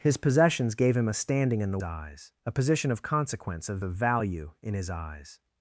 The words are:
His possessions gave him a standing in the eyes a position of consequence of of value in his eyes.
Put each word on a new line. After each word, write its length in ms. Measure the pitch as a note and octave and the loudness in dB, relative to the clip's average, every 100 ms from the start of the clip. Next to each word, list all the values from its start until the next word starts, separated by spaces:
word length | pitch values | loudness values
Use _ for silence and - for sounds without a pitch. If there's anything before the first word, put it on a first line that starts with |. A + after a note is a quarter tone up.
His 160 | D3+ C3+ | 2 2
possessions 560 | D3 C3 E3 - A#2+ | 4 6 6 4 -2
gave 240 | A2 B2+ B2 | 4 4 4
him 100 | A2 | 2
a 60 | |
standing 480 | G#2 - C#3 C3 A2 | -2 -2 0 2 0
in 80 | G2+ | 0
the 80 | F#2+ | -2
eyes 500 | F2+ D#2+ D2+ C#2+ - _ - | -4 -8 -10 -16 -20 _ -4
a 60 | |
position 400 | B2 C3 D#3 C#3+ | -2 0 0 0
of 100 | A#2 | -4
consequence 680 | - D3+ C#3+ A2+ - E2 F#2+ | -2 -2 -2 -6 -6 -8 -6
of 120 | G2 | -6
of 120 | F#2+ | -4
value 580 | F2+ A#2+ A#2+ G#2 E2+ D2+ _ | -2 0 2 0 -4 -10 _
in 120 | G#2+ | -6
his 160 | G2+ F2+ | -6 -4
eyes. 500 | E2+ D#2+ D2 C#2+ - _ _ | -8 -8 -12 -18 -20 _ _